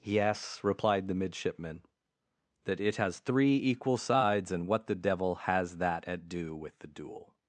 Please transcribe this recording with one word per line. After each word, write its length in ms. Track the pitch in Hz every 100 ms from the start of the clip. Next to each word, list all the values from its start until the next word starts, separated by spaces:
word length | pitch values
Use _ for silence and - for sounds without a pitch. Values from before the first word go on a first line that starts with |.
"Yes," 600 | 104 104 104 107 - -
replied 440 | 101 98 110 98 95
the 60 |
midshipman, 680 | 92 92 - 92 - 82 80 _ _ _ _ _ _ _ _
"that 160 | - 92
it 160 | 104 104
has 220 | 98 87
three 380 | - 127 139 139
equal 420 | 131 120 131 120
sides 540 | - 131 107 104 92
and 160 | 90 87
what 200 | 110 -
the 80 | 95
devil 400 | 98 90 92 87
has 420 | - 92 87 85
that 300 | 90 85 90
at 200 | 87 85
do 280 | 87 82 78
with 240 | 76 _
the 80 | 78
duel?" 480 | 76 76 85 85 _